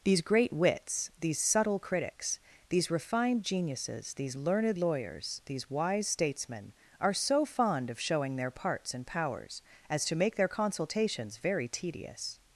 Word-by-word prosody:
These 190 -3 +6
great 220 +8 +5
wits, 175 +3 +2
these 160 -4 -1
subtle 215 +3 +5
critics, 180 -2 -2 0.3
these 180 0 +3
refined 230 +7 +1
geniuses, 165 - -3
these 135 -1 -5
learned 195 +8 +1
lawyers, 165 -7 -2
these 135 -2 -7
wise 185 +8 0
statesmen, 120 -9 -2 0.3
are 190 +2 +3
so 285 +7 +4
fond 200 - +1
of 120 - -8
showing 140 -5 0
their 125 0 -2
parts 180 +4 -3
and 125 0 -9
powers 155 -8 -4 0.3
as 150 -2 +1
to 165 - +1
make 190 +7 +2
their 190 -2 +3
consultations 180 - -1
very 175 -3 0
tedious. 165 +8 -6
170 Hz, 150 wpm, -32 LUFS, 135-200 Hz, 0.3 s, These